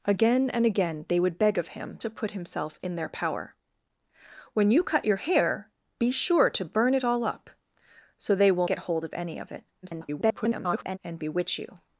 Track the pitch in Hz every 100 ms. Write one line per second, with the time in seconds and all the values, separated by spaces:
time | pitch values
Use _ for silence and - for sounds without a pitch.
0 | - 196 226 254 269 233 233 202 175 156
1 | 156 175 180 170 214 208 - - - 156
2 | 214 220 208 202 175 - 156 - 180 170
3 | 160 - 170 110 87 _ _ _ _ _
4 | _ _ - - - - 208 262 359 330
5 | 214 196 - 349 170 127 - _ _ _
6 | 233 262 - 339 190 - 170 220 240 262
7 | 254 240 220 - - _ _ _ _ -
8 | _ _ - 190 202 180 180 180 - 165
9 | 160 - 175 - - - _ _ 185 165
10 | 160 147 220 214 220 233 180 175 - 190
11 | 175 165 156 165 175 - - 175 _